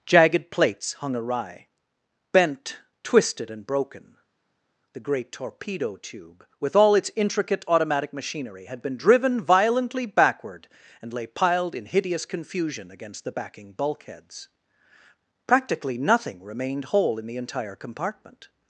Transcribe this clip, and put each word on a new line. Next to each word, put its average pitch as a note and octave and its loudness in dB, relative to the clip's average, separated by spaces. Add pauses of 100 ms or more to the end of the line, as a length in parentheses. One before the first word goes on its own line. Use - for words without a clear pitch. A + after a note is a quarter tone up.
Jagged E3 6
plates - 0
hung C#3 -6
awry; A#2 -6 (640)
bent, E3 2 (240)
twisted B2+ 2
and G#2+ -12
broken. C3+ -6 (760)
The B2+ -14
great C#3 -4
torpedo B2+ -8
tube, F2 -18 (160)
with C#3 0
all G#3 8
its F#3+ 2
intricate G#3 0
automatic D#3 2
machinery, B2 -10
had A#2+ -12
been C3 -4
driven A#3+ 4
violently A#3 2
backward B2 2 (340)
and A#2 -12
lay A#2+ -6
piled F3+ 0
in G#2+ -10
hideous F3+ -2
confusion D3+ -6
against G2+ -14
the - -6
backing G#2 -10
bulkheads. G#2 -8 (1000)
Practically E3+ -2
nothing C3+ -2
remained C3 -8
whole D#3 0
in A2 -12
the A#2 -10
entire A#2+ -8
compartment. - -12 (220)